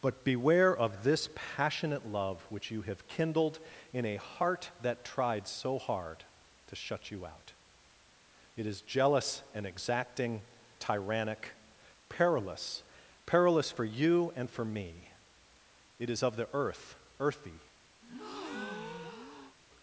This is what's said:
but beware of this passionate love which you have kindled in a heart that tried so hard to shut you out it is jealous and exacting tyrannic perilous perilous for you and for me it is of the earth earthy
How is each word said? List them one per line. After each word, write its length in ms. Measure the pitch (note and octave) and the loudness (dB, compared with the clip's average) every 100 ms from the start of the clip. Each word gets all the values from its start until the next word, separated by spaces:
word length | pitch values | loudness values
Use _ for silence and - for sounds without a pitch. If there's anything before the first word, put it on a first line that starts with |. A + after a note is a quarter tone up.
but 240 | C3+ - | 0 2
beware 500 | C3+ B2+ C3+ F3 F#3 | 2 4 6 8 8
of 280 | E3+ A2+ G2+ | 6 2 2
this 260 | A#2+ D#3 - | 2 4 0
passionate 720 | - - - D3 - D#3 C#3+ A2+ | -8 -8 0 0 0 -2 -2 -2
love 360 | G#2 F#2+ F2+ - | -2 -2 -4 -8
which 220 | G#2 - | -8 -6
you 100 | A2 | -6
have 260 | G#2 F#2+ - | -4 -8 -6
kindled 520 | - D#3+ D#3+ D#3 D#3 - - - | -2 2 4 2 0 -16 -18 -6
in 100 | B2+ | -2
a 120 | A#2 G2+ | -2 -2
heart 540 | - - F3 F3+ - - | -8 0 0 0 -6 -4
that 240 | A#2+ A#2 | -2 -2
tried 420 | - - B2 A2 G2+ | -6 -2 0 0 -4
so 300 | - C3 C3 | -6 -4 -2
hard 480 | - G2+ E2 D#2+ - - - - | -2 -2 -4 -12 -18 -20 -20 -20
to 100 | - | -16
shut 360 | - - G#2 - | -12 -8 -8 -8
you 140 | G2+ | -10
out 280 | F2 D#2 - - - _ _ _ _ _ - - - | -10 -14 -20 -20 -20 _ _ _ _ _ -20 -20 -16
it 100 | - | -6
is 160 | G#2+ G2 | -6 -6
jealous 600 | - C3 C3+ C#3 - - - | -4 2 6 4 2 -8 -8
and 120 | G#2+ | -8
exacting 760 | G2 F#2 - A#2+ B2+ - A#2+ A2 G#2 - - - | -8 -6 0 0 0 -2 -2 -2 -10 -20 -20 -8
tyrannic 760 | - G#2 G2 A2 G#2+ G#2+ - - - - - - _ | -2 0 0 0 -2 -4 -10 -16 -20 -20 -20 -20 _
perilous 760 | - F3 D3 F#2+ E2 - - - - - - - | 2 4 4 0 -8 -8 -10 -14 -20 -20 -20 4
perilous 440 | E3+ F3 E3 C3 | 6 8 6 2
for 140 | - | -2
you 480 | A2+ A2 D#3 F3 E3+ | -4 2 4 4 2
and 140 | C3 B2 | -2 -6
for 160 | - | -2
me 480 | A2+ G#2+ F2+ E2 - - - - _ - - - - - | -2 -2 -6 -12 -18 -20 -20 -20 _ -20 -20 -20 -20 -8
it 100 | A#2 | -4
is 140 | A2+ | 0
of 120 | B2+ | 0
the 140 | A2+ A2 | 0 -2
earth 460 | C#3+ A#2+ - - - - - | 0 -2 -4 -14 -20 -20 -2
earthy 420 | C#3+ - F#2 D#2+ - _ - _ A#3+ A#3+ G#4+ G#4 D#4+ G#3+ G#3 G#3 A3 E3 E3 A3 C4+ C#4+ C4+ - - - | 0 0 -14 -16 -20 _ -20 _ -18 -14 -12 -10 -8 -8 -8 -8 -10 -10 -12 -14 -16 -16 -20 -20 -20 -20